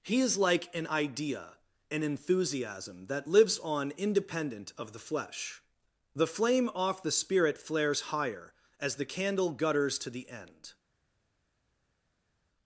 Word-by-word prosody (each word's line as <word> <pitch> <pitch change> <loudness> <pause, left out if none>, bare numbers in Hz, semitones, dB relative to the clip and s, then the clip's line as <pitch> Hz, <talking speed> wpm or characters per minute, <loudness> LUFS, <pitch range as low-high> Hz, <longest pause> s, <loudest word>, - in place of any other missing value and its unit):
He 230 +7 +2
is 250 -6 +4
like 175 -3 +3
an 165 -1 -3
idea, 150 -3 -3 0.3
an 155 0 -1
enthusiasm, 140 - -2
that 140 +2 -5
lives 210 +4 +7
on 145 -2 -3
independent 165 - -2
of - - -10
the - - -14
flesh. - - -6 0.5
The 160 +3 +3
flame 235 +8 +2
off 190 +1 -1
the 155 - -2
spirit 155 +1 +3
flares 150 -2 0
higher 150 -2 -3 0.3
as 140 -1 -2
the 140 - -3
candle 190 +4 0
gutters 145 -3 +1
to 135 - -7
the 125 +1 -11
end. - - -16
155 Hz, 135 wpm, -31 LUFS, 140-185 Hz, 0.5 s, lives